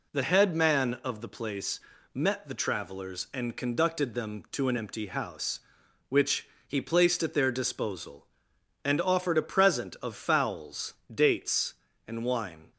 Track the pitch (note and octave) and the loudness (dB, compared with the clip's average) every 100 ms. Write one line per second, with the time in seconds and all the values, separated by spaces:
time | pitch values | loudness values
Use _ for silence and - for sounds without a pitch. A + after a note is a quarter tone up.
0 | _ - B2+ F#3 G3+ E3 D#3+ C#3+ B2+ A#2+ | _ -4 4 6 6 4 4 4 2 0
1 | C3 A2 A2 - A2+ G2+ - - - - | -4 -6 -10 -6 -4 -4 -6 -8 -12 -20
2 | _ B2+ E3+ G3+ C#3 B2 - A2 F#2+ F#2+ | _ -2 0 -2 -8 -4 -2 -2 -4 -6
3 | F#2 F2+ - C3+ A#2+ - B2+ A#2+ E3 E3 | -6 -6 -8 -4 -4 -2 -2 2 0 2
4 | C3+ A2+ G#2+ G#2 - - C3 B2 G#2+ A2+ | -2 -2 -6 -8 -8 -2 0 0 -4 -6
5 | G2+ C#3 G2 D#2 - - _ _ _ _ | -4 -4 -6 -6 -8 -8 _ _ _ _
6 | _ C#3 C#3 - - _ _ C#3+ - E3+ | _ 2 2 -2 -6 _ _ -4 2 4
7 | F3 - E3 D3+ C3 B2 A#2+ - A2 F#2 | 4 2 0 2 2 0 -4 -2 -4 -4
8 | E2 C#2+ _ _ _ _ _ _ C#3 D3 | -10 -16 _ _ _ _ _ _ 0 0
9 | F#3 F#3 F3+ D#3+ - - F#3+ C3+ G2+ - | 2 2 4 2 2 4 6 4 -6 -6
10 | B2+ A2 - D#3 B2 F2+ D2 - - - | -8 -6 0 2 2 -2 -10 -10 -10 -12
11 | _ A2 D3 G#2+ - - - - _ _ | _ 2 4 4 -2 -2 -2 -8 _ _
12 | - A2+ A#2+ B2 G2+ D#2+ D#2 | -8 -4 0 -2 -2 -10 -20